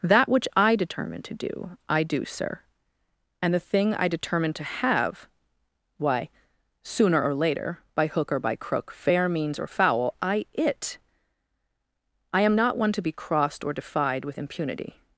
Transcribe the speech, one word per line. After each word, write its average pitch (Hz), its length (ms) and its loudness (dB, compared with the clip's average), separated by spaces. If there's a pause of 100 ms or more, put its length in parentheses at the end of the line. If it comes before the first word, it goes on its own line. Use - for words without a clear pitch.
That 208 240 6
which 254 280 0
I 220 200 6
determine - 480 -6
to - 100 -12
do, - 440 -8 (100)
I 156 160 2
do, 156 220 -2
sir, - 360 -6 (800)
and 175 120 2
the 175 60 2
thing 202 340 0
I 185 140 0
determine 165 460 0
to 151 100 -10
have, 147 640 -2 (720)
why, 131 320 0 (520)
sooner 175 400 2
or 143 140 0
later, 160 440 -2 (140)
by 156 140 2
hook 156 240 -2
or 139 80 0
by 117 160 -2
crook, - 360 -6
fair 180 380 2
means 151 300 -2
or - 80 -6
foul, 127 560 2
I 202 320 -2
it! - 440 -4 (1300)
I 190 100 4
am 214 140 4
not 233 220 2
one 214 160 2
to 190 80 -2
be 160 100 -2
crossed 147 520 0
or 147 100 -2
defied 139 500 -2
with 139 160 -8
impunity." - 600 -6 (160)